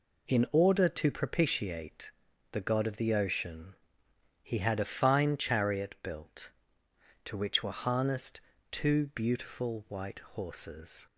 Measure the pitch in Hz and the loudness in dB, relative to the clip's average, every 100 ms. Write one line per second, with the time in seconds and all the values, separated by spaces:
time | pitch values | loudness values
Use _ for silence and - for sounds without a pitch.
0 | _ _ - 123 123 151 185 190 180 - | _ _ 2 2 4 4 6 6 2 2
1 | 147 - 131 - 120 - 101 82 80 - | 0 0 -2 2 0 0 -4 -4 -8 -12
2 | - _ _ _ _ 107 98 110 107 101 | -18 _ _ _ _ -6 0 2 2 0
3 | 113 107 98 - 90 80 87 - _ _ | 2 2 2 -2 -6 -10 -14 -18 _ _
4 | _ _ _ _ - 110 107 107 104 - | _ _ _ _ -4 0 2 0 -2 4
5 | 131 139 147 143 - 117 101 98 101 - | 6 6 4 0 0 2 2 0 -4 -8
6 | 92 78 78 - - _ _ _ _ _ | -8 -8 -10 -18 -18 _ _ _ _ _
7 | - _ - 101 101 - 101 - 127 123 | -20 _ -10 -4 0 0 -2 -2 0 2
8 | 135 135 - - _ _ _ - 147 147 | 2 -2 -6 -12 _ _ _ -2 2 2
9 | 143 - 113 123 - - 123 113 - 101 | 0 -2 -2 -2 -4 -4 -4 -4 -8 -8
10 | 98 - - - 90 - - 78 82 - | -8 -10 -10 -8 -6 -8 -12 -12 -14 -14
11 | - | -16